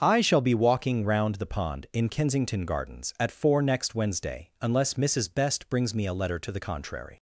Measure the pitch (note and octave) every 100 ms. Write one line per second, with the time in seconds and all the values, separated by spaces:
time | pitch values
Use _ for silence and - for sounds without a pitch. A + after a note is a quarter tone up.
0 | D3+ A#3 - D#3 B2+ A2+ A#2 B2+ C3+ B2
1 | G#2 G#2+ G#2+ G2+ G#2 - E2+ C#2+ - A#2
2 | A2+ - D3+ C3+ B2 G2+ F2 D2+ B1+ B1
3 | - - A#2 - D3+ C#3+ C#3 C3 - A2+
4 | G#2+ F#2 D#2 B1+ D#2+ _ A#2 B2 C3+ -
5 | C#3+ C#3 G#2 - C#3 - - B2 A#2+ A2
6 | G2 F#2 F#2 E2+ - G2 - D#2 C#2 C2
7 | B1+ - _